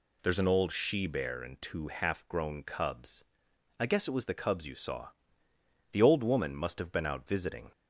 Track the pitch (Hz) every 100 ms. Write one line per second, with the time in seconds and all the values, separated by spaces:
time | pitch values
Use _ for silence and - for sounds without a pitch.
0 | _ _ 95 90 92 92 90 - - 101
1 | 92 69 64 64 62 65 - 85 76 -
2 | 85 80 _ 85 78 73 - - 76 62
3 | 62 - _ _ _ _ _ - 123 202
4 | - 131 - 92 110 92 73 64 - 62
5 | - _ _ _ _ _ _ _ _ 101
6 | 120 160 113 127 76 71 85 - 87 87
7 | 78 65 - 98 90 58 55 _